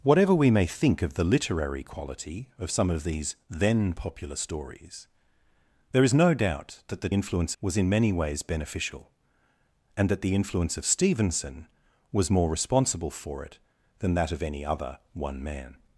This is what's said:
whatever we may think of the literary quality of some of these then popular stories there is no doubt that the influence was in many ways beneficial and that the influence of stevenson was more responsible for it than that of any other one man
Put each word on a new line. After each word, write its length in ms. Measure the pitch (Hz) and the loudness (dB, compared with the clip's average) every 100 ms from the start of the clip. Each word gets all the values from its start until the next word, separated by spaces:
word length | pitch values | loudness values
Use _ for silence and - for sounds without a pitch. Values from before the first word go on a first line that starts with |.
whatever 300 | 131 156 196 | 6 6 6
we 160 | 180 135 | 6 6
may 160 | 110 | 6
think 380 | 87 - 147 113 | 4 2 2 2
of 100 | 80 | -2
the 100 | - | 0
literary 600 | 85 143 - 85 73 69 | 2 2 2 -2 -2 -6
quality 680 | 67 - 73 65 - 87 131 - | -10 -12 -10 -10 -10 -12 -14 -10
of 140 | 90 | -4
some 180 | - 95 | 0 2
of 140 | 80 | 0
these 320 | 82 78 73 - _ | -2 -4 -6 -10 _
then 440 | 80 101 113 101 | 0 2 4 0
popular 440 | 87 - - 76 73 | -2 -8 -10 -12 -10
stories 720 | - 78 67 - - - - _ _ _ _ _ _ _ _ | -8 -8 -8 -16 -20 -20 -20 _ _ _ _ _ _ _ _
there 140 | 127 | 2
is 80 | 131 | 4
no 200 | 139 175 | 6 4
doubt 500 | 156 101 73 - - - | 4 0 -2 -10 -20 -12
that 140 | 92 | -6
the 80 | 92 | 0
influence 420 | 98 - 92 82 - | 0 0 -2 -2 -2
was 160 | 98 101 | -2 0
in 120 | 92 | 2
many 220 | 107 113 | 2 2
ways 320 | 87 78 73 | 0 -2 -4
beneficial 680 | - 80 73 87 - 67 - _ _ _ _ _ _ _ _ - | -6 -6 -6 -8 -10 -12 -20 _ _ _ _ _ _ _ _ -2
and 140 | 98 | 0
that 100 | 95 | 0
the 140 | 95 | 0
influence 420 | 98 98 95 85 - | 0 0 -2 -2 -4
of 80 | |
stevenson 840 | - - 190 120 101 - 69 67 - _ _ _ _ | -4 0 2 2 0 -2 -8 -16 -20 _ _ _ _
was 180 | 104 92 | -2 2
more 220 | 95 82 | 4 2
responsible 600 | 78 - 131 131 87 80 | -2 0 0 0 -4 -8
for 340 | - 76 69 | -10 -12 -12
it 140 | 71 - _ _ _ _ | -12 -18 _ _ _ _
than 160 | 92 | 0
that 180 | 87 82 | 0 0
of 100 | 82 | -2
any 220 | 80 71 | -6 -6
other 340 | 71 76 64 - _ | -6 -6 -6 -12 _
one 280 | 82 71 67 | -8 -8 -6
man 380 | 69 73 64 65 _ | -10 -10 -12 -20 _